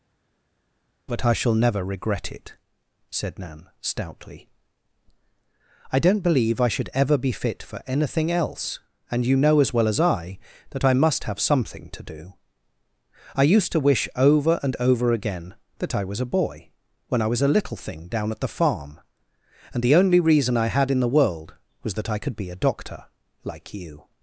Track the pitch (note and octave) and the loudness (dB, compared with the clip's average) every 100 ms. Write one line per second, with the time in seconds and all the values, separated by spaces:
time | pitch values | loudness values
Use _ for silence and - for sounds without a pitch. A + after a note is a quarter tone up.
0 | _ _ _ _ _ _ _ _ _ _ | _ _ _ _ _ _ _ _ _ _
1 | - A#2 A#2+ A#2 B2 A2 A#2+ G2+ F#2 F#2+ | -8 0 0 2 2 2 2 0 -4 -4
2 | A2 G2+ - - - - _ _ _ _ | -2 -4 -4 -10 -16 -20 _ _ _ _
3 | _ - F#2+ - F2+ D#2 E2 _ - - | _ -8 -6 -8 -12 -12 -20 _ -8 -6
4 | E2+ E2 - D#2 - _ _ _ _ _ | -8 -10 -16 -18 -20 _ _ _ _ _
5 | _ _ _ _ _ _ _ _ - C3+ | _ _ _ _ _ _ _ _ -2 2
6 | E3 G#3 F3 D3 A2+ A2+ B2 - A2 C3+ | 4 2 2 2 2 2 0 0 -4 -2
7 | C3+ C#3+ B2+ A2+ A#2+ G2 - G#2 - C3+ | 2 2 0 -2 -4 -4 -10 -12 -4 -2
8 | D3 - D#3+ F3 C3 C#3 - - _ _ | 0 -2 -2 -2 -2 -6 -10 -12 _ _
9 | _ B2 B2 C3+ D3+ D3+ C3 A#2 A2 G#2+ | _ -2 2 4 4 4 4 2 2 2
10 | E3+ G2 E2+ G2 - - - C3+ C3+ B2+ | 0 0 -6 -12 -18 -20 -12 0 2 4
11 | D#3 - - G2+ - C#3 A2 F2 - - | 2 0 -6 -4 0 0 0 -8 -14 -14
12 | F2+ D#2 F2 - _ _ _ _ _ _ | -12 -12 -14 -18 _ _ _ _ _ _
13 | _ _ - - C#3+ G#3 - E3 C#3 C3 | _ _ -8 2 4 4 4 2 4 2
14 | - - C3+ D3+ D3 E3+ C3+ - B2 A#2+ | 0 4 4 6 4 0 -2 0 2 4
15 | A#2+ A#2 G#2+ F2+ E2+ - _ _ F3+ A2 | 2 0 -2 -6 -10 -16 _ _ -4 -4
16 | G2 G2+ B2 F#3+ A2+ D2+ - _ _ _ | -4 -4 -2 0 -2 -4 -18 _ _ _
17 | _ A#2+ A2 A#2 C#3 F#3 - G2+ - D#2+ | _ 0 0 2 2 2 0 -10 -10 -12
18 | F2 A2+ G#2+ A2 C3 - E3 G2 C#2+ D2+ | -6 -4 -4 -4 -6 0 0 0 -8 -16
19 | _ _ _ _ _ _ - A#2+ B2 D#3 | _ _ _ _ _ _ -8 -2 4 4
20 | G3 F3+ D#3+ D#3 B2 A#2+ A2+ C3+ C3 C3 | 6 4 4 2 2 0 0 0 2 2
21 | B2 C#3+ A#2 E2 D#2+ - _ _ A2 G2+ | 2 4 2 0 -12 -20 _ _ -6 -4
22 | A2 G#2+ - A2 F#2 F2+ C#3 - - - | -4 -4 -4 -6 -8 -2 -2 -2 -10 -12
23 | - _ _ _ G#2 D#2+ - G#2 E2+ D2+ | -16 _ _ _ -12 -10 -12 -10 -10 -14
24 | - _ | -20 _